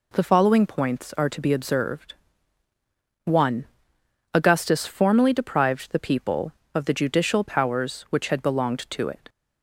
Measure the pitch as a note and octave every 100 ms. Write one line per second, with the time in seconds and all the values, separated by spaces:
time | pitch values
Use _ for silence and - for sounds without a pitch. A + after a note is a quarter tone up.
0 | _ - F3+ F#3 G3+ A3+ G#3 - C3 B2+
1 | - - D3 - C#3+ C#3 C3 C3+ A2+ D#3
2 | - - _ _ _ _ _ _ _ _
3 | _ _ - D#3+ C#3 A#2+ - _ _ _
4 | _ _ _ E3 F3+ E3+ - D#3 - -
5 | G3 A3 B3+ C4 B3 D3+ C3+ C3 - -
6 | - C3 - D#2 D#3+ _ _ D#3 C#3+ C#3
7 | C#3+ E3 E3+ G#3+ G#3 D3 C3 B2 B2+ -
8 | - D3+ - C#3+ D3 C3+ B2 B2+ - -
9 | E2 - - _ _ _